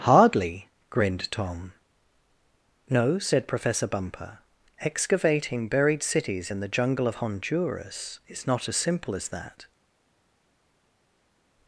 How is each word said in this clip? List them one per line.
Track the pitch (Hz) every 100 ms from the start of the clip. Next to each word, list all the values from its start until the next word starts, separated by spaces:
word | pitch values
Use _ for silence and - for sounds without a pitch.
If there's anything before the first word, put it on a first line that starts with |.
"Hardly," | - 147 233 107 90 87 - _ _
grinned | 120 101 92 -
Tom. | - 92 87 90 - _ _ _ _ _ _ _ _ _ _ _
"No," | 127 120 190
said | - 143 -
Professor | 123 123 113 110
Bumper. | 101 92 - 87 - _ _ _ _
"Excavating | 156 - - 190 165 151 - 123 113
buried | 135 147 151
cities | - 160 131 92 87
in | 98
the | 98
jungle | - 123 131 120
of |
Honduras | 107 113 98 - 160 170 92 92 - - - _
is | 185 -
not | 123 -
as | -
simple | - 175 -
as | 92 -
that. | 87 80 - - _ _ _ _ _ _ _ _ _ _ _ _ _ _ _ _ _ _ _